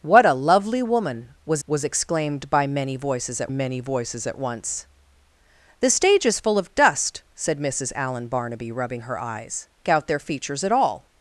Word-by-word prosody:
What 190 +10 +9
a - - +7
lovely 195 - +3
woman!" 150 - -2
was 155 -1 0
was 150 0 -1
exclaimed 150 -2 -1
by 145 -1 +4
many 140 -1 -3
voices 125 -3 -4
at - - -5
many 135 -2 -4
voices 120 -3 -4
at - - -5
once." 120 - -5 0.9
The 255 - +4
stage 375 +6 +6
is 225 -4 +4
full 215 -2 +1
of 190 -2 -4
dust," 285 +1 +4
said 160 -3 -2
Missus 135 -2 -3
Allen 130 -3 -4
Barnaby, 120 -2 -5
rubbing 125 0 -5
her 125 +3 -6
eyes;" 115 -1 -7 0.2
out 155 -5 +3
their 145 - +1
features 140 0 -5
at 195 - 0
all." 255 - +2
140 Hz, 175 wpm, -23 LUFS, 125-170 Hz, 0.9 s, What